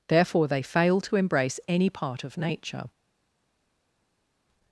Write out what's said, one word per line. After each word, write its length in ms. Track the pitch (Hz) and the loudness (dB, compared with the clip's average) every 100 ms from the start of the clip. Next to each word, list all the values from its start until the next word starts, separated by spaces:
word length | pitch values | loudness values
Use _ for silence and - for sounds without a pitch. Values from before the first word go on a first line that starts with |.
| - | 4
Therefore 400 | 160 175 175 151 | 4 4 2 0
they 160 | 139 | -2
fail 360 | 131 170 175 190 | 0 2 2 2
to 140 | - | 0
embrace 440 | 208 190 147 131 - - | -2 0 0 0 -4 -2
any 220 | 175 190 | 0 0
part 340 | - 147 123 | -2 -8 -8
of 140 | 135 165 | -10 -6
nature. 480 | 151 151 - - 123 _ _ _ _ _ _ _ _ _ _ _ _ _ _ _ _ _ _ | -4 -4 -8 -10 -12 _ _ _ _ _ _ _ _ _ _ _ _ _ _ _ _ _ _